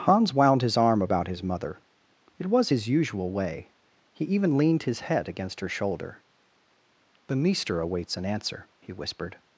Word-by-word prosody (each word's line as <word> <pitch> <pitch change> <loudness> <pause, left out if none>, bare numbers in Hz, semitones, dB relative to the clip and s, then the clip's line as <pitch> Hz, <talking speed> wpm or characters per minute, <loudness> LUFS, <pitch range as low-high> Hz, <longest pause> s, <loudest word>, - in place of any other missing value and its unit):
Hans 205 +2 +6
wound 135 -2 +6
his 120 -1 +2
arm 115 -2 +5
about 95 -2 0
his 90 0 -7
mother. 90 -2 -5 0.6
It 180 - -5
was 245 0 +3
his 120 -6 +1
usual 105 - 0
way. 95 -5 -5 0.4
He - - -6
even 185 -4 +2
leaned 160 +2 +4
his 120 -3 -3
head - - -1
against 95 -1 -8
her - - -5
shoulder. - - -5 1.0
"The 135 - -3
meester 160 - +1
awaits 85 +1 -3
an 90 - -7
answer," 105 +2 -5
he - - -14
whispered. - - -8
115 Hz, 170 wpm, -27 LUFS, -, 1.0 s, Hans